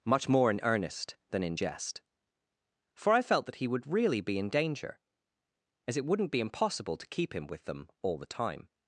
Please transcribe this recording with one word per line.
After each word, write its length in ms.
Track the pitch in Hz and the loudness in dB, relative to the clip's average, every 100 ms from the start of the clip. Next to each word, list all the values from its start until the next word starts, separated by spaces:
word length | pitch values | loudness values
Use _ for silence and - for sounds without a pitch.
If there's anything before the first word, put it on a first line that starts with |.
much 220 | 110 135 - | 4 2 6
more 220 | 131 120 | 6 6
in 100 | 104 | 4
earnest 520 | 113 110 82 - - - _ | 2 2 0 -6 -12 -14 _
than 140 | 101 | -2
in 140 | 87 | -2
jest, 480 | 82 85 71 - - _ _ _ _ _ _ _ _ _ | -2 -4 -4 -10 -12 _ _ _ _ _ _ _ _ _
for 180 | - 202 | -2 4
I 100 | 233 | 4
felt 240 | 247 180 - | 4 0 0
that 100 | - | -4
he 120 | 127 | -2
would 240 | 127 139 | -2 0
really 280 | 196 233 113 | 0 2 0
be 180 | 95 98 | 0 -2
in 100 | 101 | 0
danger, 500 | 143 160 147 - - _ _ _ _ _ _ _ _ - | 0 0 -4 -8 -12 _ _ _ _ _ _ _ _ -6
as 100 | 127 | -4
it 80 | |
wouldn't 280 | 139 202 185 | 0 0 0
be 80 | 127 | 0
impossible 560 | 110 - 220 - 101 80 | -2 0 -2 0 -6 -6
to 100 | - | -6
keep 280 | - 170 | -4 -2
him 120 | 90 76 | -4 -8
with 180 | 82 | -10
them 240 | - 71 - _ | -8 -10 -10 _
all 160 | 95 78 | -4 -4
the 80 | 71 | -8
time. 420 | - 113 71 - _ | -6 -6 -6 -16 _